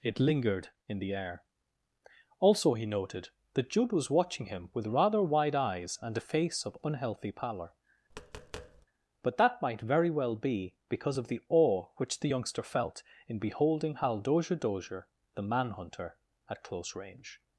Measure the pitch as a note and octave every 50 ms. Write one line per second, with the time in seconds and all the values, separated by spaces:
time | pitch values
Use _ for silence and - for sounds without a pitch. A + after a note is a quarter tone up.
0 | - A#2 G#2 - C3 C#3+ D#3 C#3+ A#2+ A2 G2 F#2 E2 - _ _ _ - G#2+ G2
1 | F#2+ F#2+ G2 G2 F#2+ F2+ F2 F2 _ _ _ _ _ _ _ _ _ _ _ _
2 | _ - - - _ _ _ _ F3+ G3 G#3+ - - D#3+ A#2 A2 A2+ G#2+ G#2+ G2+
3 | F#2+ - - F#2 F2 - _ _ _ _ _ C3+ B2 - - G3+ B3 A#3+ G#3+ E3
4 | C3 - C#3 E3+ E3+ F3+ - - A2+ F#2+ - F2+ F2 F2 _ A#2+ G#2+ G#2+ A2+ C#3
5 | F3+ G#3+ G#3+ G#3+ G3 D#3 D3 D3+ D3+ D3+ C#3+ C#3 C3+ A2 F#2 F2+ F2+ F2 - -
6 | - A#2 A2 - - - - D#3 E3+ E3 - - - G#2+ - - - D3+ D3+ B2+
7 | - A#2 G#2 - - G#2 - - - A#2+ A2 F#2 E2+ - _ _ _ _ _ _
8 | _ _ - - - - - - - - - - - - _ - _ _ _ _
9 | _ _ _ _ - B2+ - - G#3+ B3 B3 - D#3 B2+ A2+ G2+ A2+ A2 C#3 D#3+
10 | E3+ F3 D#3 D3 C3 A#2+ A#2 G#2+ - C3+ B2 G2 F#2 F2+ _ _ _ _ A#2+ -
11 | - C#3+ C3+ C3 A#2 - B2 A2+ _ _ E3 E3 D#3+ B2+ G2 F#2 F2+ - _ -
12 | C3 - - - - D3 C3+ B2+ A2+ - - - A#2+ - - C3 A#2 - - -
13 | - - - - - - A#2 G#2 A2 G#2+ - - D3 D#3 D#3+ D#3 D#3 D#3 D3 -
14 | D3 B2+ A2+ G#2 G#2 C3+ D3 E3+ D#3+ - F#3 D3+ - A2 G2+ F#2+ F2+ - F#2+ F#2
15 | - _ _ _ _ _ _ - G2+ G2+ A#2 B2+ B2+ A#2+ G2 F#2 F2 E2+ - -
16 | F2 E2+ - _ _ _ _ _ _ - G#2+ - - - - F2 E2+ - - -
17 | G2 G2 - - - - - - _ _ _